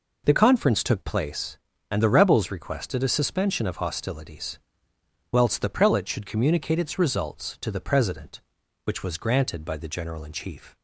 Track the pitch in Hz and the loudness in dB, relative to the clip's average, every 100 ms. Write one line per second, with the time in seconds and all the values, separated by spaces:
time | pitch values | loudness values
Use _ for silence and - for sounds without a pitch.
0 | _ _ - 147 233 262 143 110 - 104 | _ _ 2 6 6 6 4 0 0 0
1 | - 104 76 - - - _ _ _ 104 | 0 -2 -2 -6 -10 -14 _ _ _ 2
2 | 107 123 190 127 92 92 - 73 - 123 | 4 6 6 4 2 -8 -8 -8 -4 -2
3 | 131 - 143 - 202 - 104 - 87 - | 0 -2 -2 -2 -2 0 -2 -2 -4 -4
4 | - 80 80 76 - - _ _ _ _ | -8 -8 -12 -12 -12 -12 _ _ _ _
5 | _ _ _ 123 123 - 104 - 208 107 | _ _ _ 2 2 0 -4 2 4 4
6 | 92 - 104 110 131 165 - 165 160 - | -2 -8 -4 0 2 0 0 -2 -2 0
7 | 165 98 78 - - - 120 95 - 139 | 0 0 -4 -8 -14 -8 -6 -4 0 2
8 | 107 - 71 - _ _ _ _ - - | 2 -2 -10 -18 _ _ _ _ -6 -4
9 | 95 82 113 131 139 80 78 78 80 82 | -6 -4 0 0 0 -4 -6 -6 -6 -6
10 | 82 80 76 76 95 73 - _ | -6 -8 -8 -8 -8 -10 -16 _